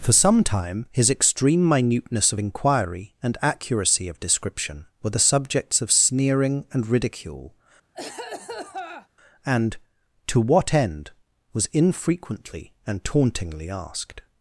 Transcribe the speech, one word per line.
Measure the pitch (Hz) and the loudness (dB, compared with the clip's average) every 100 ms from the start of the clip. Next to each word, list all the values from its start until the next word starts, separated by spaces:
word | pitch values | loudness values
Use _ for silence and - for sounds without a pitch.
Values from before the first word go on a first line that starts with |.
For | - | 4
some | 113 190 233 | 4 6 4
time | - 101 87 98 117 | 4 0 -2 -8 -4
his | - 117 | 2 2
extreme | 135 - - 135 170 | 4 0 4 4 4
minuteness | 175 143 123 120 - 110 - | 4 4 4 0 -2 0 0
of | 104 | 0
inquiry | 104 - 139 135 90 90 98 _ | -4 0 2 2 -2 -8 -14 _
and | 123 113 | -4 0
accuracy | 147 - - 113 92 - 90 | -2 -4 -4 -2 0 0 -2
of | 80 | -8
description | 87 - 101 - - 76 - _ | -2 -2 -2 -8 -10 -12 -18 _
were | 110 | -4
the | 110 | 0
subjects | - 139 135 143 - - | 2 2 0 -4 -2 -4
of | 113 | 2
sneering | - - 127 135 135 135 139 - | 2 4 2 2 2 2 -2 -2
and | 135 110 | -4 2
ridicule, | 120 - - 85 67 67 _ _ _ _ - - - 480 427 - 440 349 381 339 320 _ _ _ _ | 0 0 -6 -14 -14 -16 _ _ _ _ -14 -12 -12 -12 -14 -12 -12 -12 -12 -12 -16 _ _ _ _
and | - 123 113 - _ _ _ _ - | -2 0 0 -4 _ _ _ _ 0
"To | 123 | 0
what | 113 170 - | 4 2 4
end?" | 156 110 76 73 _ _ _ _ | 2 0 -4 -14 _ _ _ _
was | 110 - | -4 -2
infrequently | - 175 - - 175 - 107 - 82 - _ - | 2 2 2 -2 -2 -4 -12 -10 -16 -16 _ -8
and | 101 | -6
tauntingly | - 147 127 - 87 78 82 | 0 2 2 0 -8 -8 -8
asked. | 95 78 - - - _ _ | -8 -8 -12 -12 -16 _ _